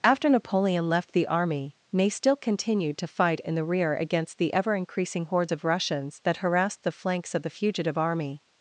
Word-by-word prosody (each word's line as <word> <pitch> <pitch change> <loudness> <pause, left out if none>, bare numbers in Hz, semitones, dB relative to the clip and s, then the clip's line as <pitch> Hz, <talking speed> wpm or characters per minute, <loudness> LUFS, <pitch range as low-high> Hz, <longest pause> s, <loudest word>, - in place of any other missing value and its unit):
After 270 +6 +6
Napoleon 190 -8 +3
left 170 +1 +1
the 175 -3 +2
army, 155 -4 -1
Ney 190 +1 +3
still 270 +6 +3
continued 205 - -1
to 175 - -5
fight 170 -1 +2
in 160 - -5
the 160 -1 -1
rear 175 -3 +1
against 165 +1 -2
the 165 -4 0
ever 195 +3 +2
increasing 180 -2 -3
hordes 175 0 0
of 165 -2 -3
Russians 160 -4 -1
that 170 -2 +1
harassed 185 +2 +1
the 175 - 0
flanks 180 +2 -4
of 170 - 0
the 165 0 -8
fugitive 180 -7 -1
army. 160 -3 -2
175 Hz, 195 wpm, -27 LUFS, 165-190 Hz, -, After